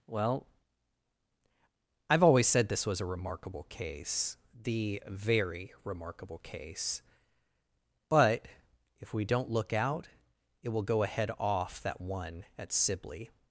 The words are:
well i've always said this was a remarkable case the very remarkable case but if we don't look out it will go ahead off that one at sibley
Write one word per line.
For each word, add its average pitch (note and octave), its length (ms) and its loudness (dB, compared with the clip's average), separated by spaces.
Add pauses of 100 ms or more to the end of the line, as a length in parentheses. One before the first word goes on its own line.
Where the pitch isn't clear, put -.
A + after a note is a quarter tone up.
well A2+ 400 -2 (1600)
i've E3 140 6
always C3 240 10
said A#2+ 200 4
this - 180 -4
was G2 160 0
a G2+ 40 -2
remarkable F2+ 580 -6
case - 760 -6 (160)
the A2 540 -2
very G2 680 0 (100)
remarkable E2+ 560 -8
case - 640 -8 (1080)
but B2 380 6 (520)
if - 140 -12
we G#2+ 120 0
don't B2 240 0
look A2+ 240 -2
out C#3 360 -2 (540)
it A#2+ 60 -4
will A2 140 0
go G#2+ 200 2
ahead G#2 360 -2
off G2 420 -2
that - 180 -6
one F2+ 460 -8 (120)
at G2 140 -10
sibley - 600 -4 (180)